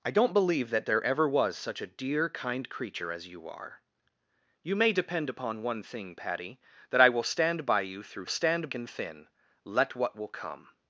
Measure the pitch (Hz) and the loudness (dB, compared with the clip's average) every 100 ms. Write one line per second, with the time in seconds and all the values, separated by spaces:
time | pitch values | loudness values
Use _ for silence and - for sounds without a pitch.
0 | 123 143 240 196 185 160 117 113 110 110 | 4 4 6 4 4 2 2 0 2 2
1 | 120 135 151 139 107 87 120 107 95 - | 2 2 4 4 2 0 -8 -8 -10 -8
2 | 131 147 165 - 127 123 127 - 117 - | -4 -2 -2 -4 -4 -4 -6 -8 -8 -6
3 | 87 85 90 87 80 - - - _ _ | -6 -6 -10 -12 -12 -12 -14 -16 _ _
4 | _ _ _ _ _ _ 156 196 226 185 | _ _ _ _ _ _ -4 2 4 4
5 | 170 175 143 - 123 110 113 113 - 117 | 0 -2 -2 -4 -4 -2 -2 -4 -6 -10
6 | 95 87 98 87 90 127 _ - - 127 | -10 -8 -6 -6 -6 -14 _ -20 0 8
7 | 127 120 - - 160 170 131 104 98 95 | 8 8 -2 0 2 2 2 2 0 -8
8 | 104 104 92 - 165 170 156 123 120 - | -10 -10 -6 0 2 0 -2 -6 -8 -6
9 | 92 76 76 _ _ _ - 110 135 123 | -8 -8 -18 _ _ _ -2 2 2 0
10 | 120 110 107 - 82 71 76 _ | -2 -2 -10 -8 -8 -10 -16 _